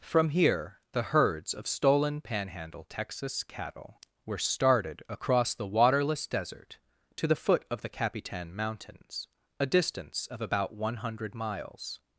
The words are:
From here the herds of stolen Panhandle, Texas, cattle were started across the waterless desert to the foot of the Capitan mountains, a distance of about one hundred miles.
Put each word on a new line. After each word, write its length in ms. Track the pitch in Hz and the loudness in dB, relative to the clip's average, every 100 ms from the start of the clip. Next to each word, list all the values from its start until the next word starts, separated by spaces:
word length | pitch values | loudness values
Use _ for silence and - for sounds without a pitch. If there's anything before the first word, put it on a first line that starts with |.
From 280 | - 165 160 | 2 2 2
here 500 | 156 156 87 76 - _ | 4 4 4 -4 -14 _
the 100 | 123 | -6
herds 500 | 117 156 117 80 - | 2 4 4 2 -6
of 140 | - - | -6 -6
stolen 540 | - 139 143 147 147 | 2 4 4 2 -4
Panhandle, 640 | - 110 95 85 80 78 - | -4 -4 -4 -8 -8 -10 -10
Texas, 540 | - 110 - 135 - | -8 -8 -6 -6 -6
cattle 580 | - - - - - - - _ | -8 -8 -8 -8 -16 -18 -20 _
were 140 | - 98 | -8 -4
started 640 | - - 131 123 82 76 - | -2 2 4 4 2 -10 -10
across 460 | 104 - 127 120 | -6 2 2 2
the 140 | - 101 | -2 -2
waterless 580 | 110 123 139 143 156 | 6 6 6 0 -2
desert 540 | - 110 90 - - - _ _ _ - | -2 -4 -4 -12 -18 -20 _ _ _ -4
to 100 | 151 | 0
the 80 | |
foot 320 | 156 - 170 _ | 2 4 2 _
of 120 | 117 | -6
the 80 | - | -6
Capitan 680 | - 113 110 - 92 85 95 | -4 -4 -4 -8 -8 -8 -4
mountains, 720 | 110 110 - - - - - _ _ _ | -4 -6 -12 -18 -14 -14 -14 _ _ _
a 60 | 135 | 2
distance 600 | 175 170 - 82 - - | 2 2 -8 -10 -10 -10
of 120 | 110 | -8
about 340 | 107 101 98 | -2 0 0
one 220 | 104 107 120 | -2 -4 -2
hundred 380 | 117 110 107 | -6 -6 -8
miles. 640 | 107 110 95 - - - - _ | -6 -6 -6 -8 -12 -16 -16 _